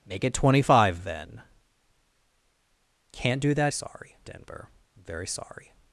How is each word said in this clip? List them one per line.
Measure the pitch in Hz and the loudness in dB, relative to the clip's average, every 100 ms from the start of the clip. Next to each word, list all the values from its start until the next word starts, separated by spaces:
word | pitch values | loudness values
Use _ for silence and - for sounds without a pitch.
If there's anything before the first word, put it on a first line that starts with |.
"Make | - 95 | -12 -4
it | 127 | -4
twenty | - 139 135 | 2 4 4
five, | 135 127 104 85 | 6 6 6 0
then." | 92 80 78 110 - _ _ _ _ _ _ _ _ _ _ _ _ _ _ _ _ | -8 -10 -12 -18 -20 _ _ _ _ _ _ _ _ _ _ _ _ _ _ _ _
"Can't | - 123 131 | -6 -2 0
do | 143 | 0
that | 147 147 | 2 0
sorry, | - - - - _ | -2 -10 -16 -20 _
Denver. | - - - - - _ _ - | -18 -18 -16 -18 -18 _ _ -20
I'm | |
very | 90 82 92 | -12 -10 -8
sorry." | - - - - _ _ | -8 -10 -16 -20 _ _